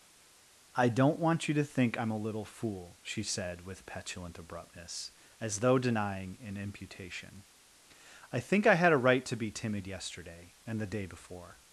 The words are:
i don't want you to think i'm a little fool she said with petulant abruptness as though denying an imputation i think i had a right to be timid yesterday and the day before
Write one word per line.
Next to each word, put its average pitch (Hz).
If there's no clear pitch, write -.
i 123
don't 135
want 165
you 156
to 147
think 127
i'm 117
a 107
little 107
fool 92
she -
said 90
with 95
petulant 87
abruptness 85
as 101
though 127
denying 101
an 104
imputation 98
i 127
think 208
i 214
had 170
a 147
right 127
to 127
be 110
timid 104
yesterday 90
and 113
the 107
day 98
before 90